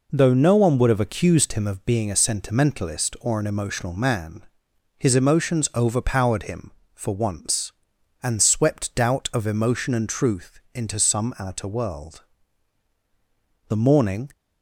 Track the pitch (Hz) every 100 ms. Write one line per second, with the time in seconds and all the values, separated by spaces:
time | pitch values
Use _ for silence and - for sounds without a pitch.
0 | _ 139 131 127 156 208 190 135 120 104
1 | 104 - 175 165 - - 104 95 - 117
2 | 104 95 - 107 - 113 147 - 85 80
3 | - - 123 110 104 104 101 - 92 87
4 | 131 107 80 82 - _ _ _ _ _
5 | 139 127 135 165 - 165 143 117 120 120
6 | - 135 123 107 - 85 - _ _ _
7 | - 98 110 80 - - - _ _ _
8 | _ _ 123 110 - - 156 - - -
9 | 120 135 - 123 107 107 113 120 - 117
10 | 107 - 135 92 - - _ 123 110 107
11 | - 107 117 - 95 - 101 110 110 73
12 | 78 - _ _ _ _ _ _ _ _
13 | _ _ _ _ _ _ _ 107 123 147
14 | 104 98 139 _ _ _